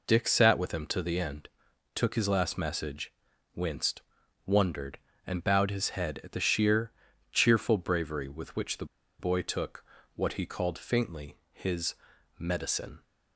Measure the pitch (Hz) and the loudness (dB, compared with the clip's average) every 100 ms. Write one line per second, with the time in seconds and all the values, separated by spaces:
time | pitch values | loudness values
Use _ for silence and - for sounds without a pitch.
0 | - 117 - - 113 73 - 80 78 95 | 4 2 4 6 6 6 0 -4 -4 -4
1 | 85 87 82 78 - _ _ _ _ - | 0 -2 -2 -6 -14 _ _ _ _ -2
2 | 113 - 101 98 87 - 80 - 78 71 | 0 0 2 2 0 -2 -4 -2 -6 -8
3 | - _ _ _ _ 85 87 69 - - | -12 _ _ _ _ -4 -4 -2 -4 -4
4 | _ _ _ _ - 101 92 73 69 - | _ _ _ _ 2 4 4 -2 -8 -10
5 | _ _ - 92 92 98 98 98 - - | _ _ -6 -2 2 2 2 -2 -4 -4
6 | 87 73 - 92 - - 107 107 113 _ | -4 -6 -8 -4 -2 2 4 4 0 _
7 | _ _ _ - 120 113 - 104 87 87 | _ _ _ 2 4 4 4 0 2 0
8 | 78 76 67 78 80 - - - 87 _ | 0 -4 -6 -8 -6 -6 -6 -6 -8 _
9 | _ _ 87 90 - - 80 - _ - | _ _ 0 0 0 -4 -4 -8 _ -20
10 | _ - 92 - 85 - 90 87 - 120 | _ -2 -2 -2 -6 0 -2 -2 -2 0
11 | 117 80 73 - _ - 95 87 82 - | 0 -8 -12 -16 _ -6 -4 -2 -4 -8
12 | - _ _ _ 87 87 73 - 53 - | -20 _ _ _ -2 -2 -2 -6 -6 -12
13 | _ _ _ | _ _ _